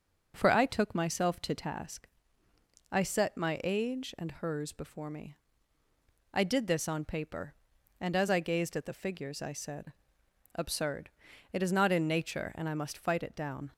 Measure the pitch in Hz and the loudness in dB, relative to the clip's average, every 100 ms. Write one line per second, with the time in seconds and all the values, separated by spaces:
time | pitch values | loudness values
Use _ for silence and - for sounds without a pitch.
0 | _ _ _ - 202 214 269 - 214 175 | _ _ _ 2 6 6 4 2 0 0
1 | 165 - 180 175 - 147 160 - - - | -2 2 0 0 -4 -4 -4 -6 -8 -14
2 | - _ _ _ _ _ _ _ _ 190 | -18 _ _ _ _ _ _ _ _ 0
3 | 185 - 202 - 165 156 180 202 233 262 | 2 2 2 2 -2 0 0 2 0 -2
4 | 254 - 165 143 170 151 151 - 151 - | -6 -6 -8 -4 -4 -4 -6 -8 -12 -10
5 | 151 151 156 147 _ _ _ _ _ _ | -8 -8 -12 -18 _ _ _ _ _ _
6 | _ _ _ - 190 262 208 160 - 156 | _ _ _ 0 4 2 4 0 2 -2
7 | 151 160 156 - 95 _ _ _ _ _ | -2 -4 -4 -8 -8 _ _ _ _ _
8 | 185 180 196 185 165 170 170 156 160 165 | 0 2 4 4 4 0 2 -2 -6 -6
9 | 190 175 139 147 147 147 - 143 - - | -6 -4 -8 -6 -8 -8 -8 -10 -12 -18
10 | _ _ _ _ _ - - - 151 139 | _ _ _ _ _ -8 -6 -2 -2 -4
11 | - _ - - _ 185 180 190 196 180 | -12 _ -20 -20 _ 0 2 6 6 6
12 | 156 165 - - - - 160 151 147 - | 4 2 0 -4 -6 -4 -4 -2 -4 -2
13 | - 170 160 - 147 135 139 | 0 0 -2 -4 -6 -4 -8